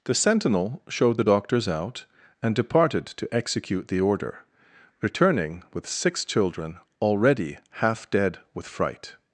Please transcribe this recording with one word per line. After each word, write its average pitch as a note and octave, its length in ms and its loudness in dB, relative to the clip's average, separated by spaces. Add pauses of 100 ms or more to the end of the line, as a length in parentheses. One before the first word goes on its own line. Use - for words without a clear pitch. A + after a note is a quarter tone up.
The B2+ 100 0
sentinel B2+ 720 2
showed A#2 300 2
the A#2 80 0
doctors G#2 440 4
out F2+ 380 -6 (380)
and A2+ 120 0
departed B2 520 2
to - 260 -10
execute G#2 540 -4
the F#2 140 -2
order, G2 440 -2 (560)
returning G2+ 640 0 (100)
with - 140 -10
six - 360 -4
children F2 560 -2 (220)
already G#2+ 560 2 (140)
half - 400 -2
dead G2 280 0 (160)
with F2 120 -10
fright. - 480 -6 (180)